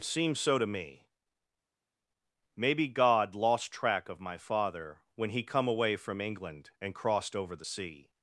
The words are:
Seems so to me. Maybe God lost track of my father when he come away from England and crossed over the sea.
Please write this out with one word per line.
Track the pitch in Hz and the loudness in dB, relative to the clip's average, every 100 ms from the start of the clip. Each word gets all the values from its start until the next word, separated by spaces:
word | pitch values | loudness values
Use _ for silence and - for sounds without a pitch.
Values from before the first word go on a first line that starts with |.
Seems | - 160 165 139 | -2 0 0 2
so | 151 131 | 2 2
to | |
me. | 107 101 87 67 _ _ _ _ _ _ _ _ _ _ _ _ _ _ _ - | 2 -2 -8 -16 _ _ _ _ _ _ _ _ _ _ _ _ _ _ _ -2
Maybe | 123 151 147 | 0 2 0
God | 123 123 113 101 101 | 6 6 6 4 2
lost | 113 117 - | 2 2 -2
track | - 120 95 - | -2 0 0 -2
of | 85 | -10
my | 90 90 | -8 -10
father | - 110 101 85 80 76 _ | -2 0 0 -2 -12 -16 _
when | - 110 | -4 -2
he | 120 | -2
come | 113 139 127 | 0 0 2
away | 113 113 104 | 2 2 0
from | - 98 | -4 -4
England | 104 101 90 76 73 _ | -4 -6 -10 -12 -18 _
and | 98 92 | -10 -2
crossed | 113 104 - 104 | 0 0 0 -6
over | 90 82 | -6 -10
the | |
sea. | - - 90 73 67 _ | -10 -8 -10 -12 _ _